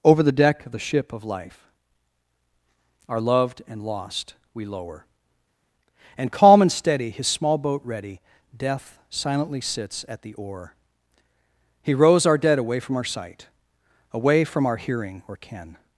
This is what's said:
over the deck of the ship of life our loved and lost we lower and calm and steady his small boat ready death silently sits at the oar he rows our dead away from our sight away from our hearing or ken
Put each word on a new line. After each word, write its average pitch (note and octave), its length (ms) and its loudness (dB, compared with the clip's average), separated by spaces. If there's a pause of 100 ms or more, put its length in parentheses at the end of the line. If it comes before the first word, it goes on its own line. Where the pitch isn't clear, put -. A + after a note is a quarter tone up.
over D#3 200 6
the D3 80 4
deck D3 340 2
of B2 60 -16
the A2+ 80 -10
ship - 340 -4
of G#2+ 100 -12
life F#2+ 460 -10 (1400)
our A2+ 140 -4
loved B2 460 0
and G#2+ 160 -12
lost G2+ 500 -8 (200)
we A2+ 120 -8
lower F2 400 -12 (1120)
and B2+ 120 -4
calm G3+ 300 8
and F3+ 100 4
steady C3 400 -2
his B2+ 160 -8
small D#3 300 0
boat C#3+ 260 -4
ready G2+ 380 -10 (360)
death C3+ 400 -6 (120)
silently C#3+ 520 -4
sits - 480 -8
at A2 140 -12
the G#2+ 120 -16
oar G2 400 -12 (1080)
he C#3+ 120 -2
rows E3 320 6
our D#3 100 4
dead D3+ 220 2
away A#2+ 200 -4
from C3 160 -6
our B2 100 -4
sight - 420 -12 (680)
away C#3+ 320 2
from C#3 220 -2
our A#2 100 0
hearing G#2 520 -8
or G2+ 80 -14
ken E2+ 420 -18 (180)